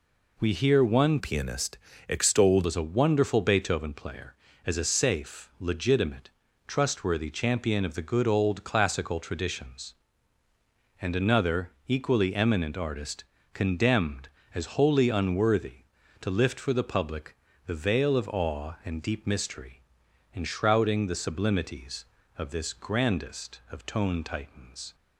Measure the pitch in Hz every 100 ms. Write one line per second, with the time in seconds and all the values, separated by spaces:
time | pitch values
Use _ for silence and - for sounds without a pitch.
0 | _ _ _ _ 113 92 139 139 120 120
1 | 147 151 - 76 64 62 - - - -
2 | - 78 - - 98 95 85 85 80 98
3 | 151 147 139 117 92 98 - 82 76 73
4 | 76 67 - _ _ _ - 82 78 -
5 | 135 82 67 - - _ 87 82 107 131
6 | 85 67 - _ _ _ - - 139 -
7 | 92 80 78 - 120 123 117 107 92 80
8 | 78 120 117 107 107 104 - 113 98 -
9 | 90 82 - 80 90 - 65 64 - _
10 | _ _ _ _ _ _ _ _ _ _
11 | 92 90 98 117 87 85 90 _ - 131
12 | 135 120 92 98 113 101 78 92 82 73
13 | 71 - - _ _ - 98 87 120 120
14 | 80 69 - _ _ 90 82 - 147 143
15 | 123 107 95 90 113 101 71 - _ _
16 | _ _ - 95 127 - - 127 123 101
17 | 80 78 - _ _ _ - 82 90 117
18 | 143 131 110 101 82 73 76 85 85 80
19 | 107 107 - 101 - - 67 67 _ _
20 | _ _ _ 92 78 - 107 110 107 107
21 | 101 87 - 82 107 98 73 71 65 -
22 | - _ _ - 76 82 78 - - 110
23 | 127 87 - - - - - 80 - 113
24 | 98 87 78 78 73 - 64 - - _
25 | _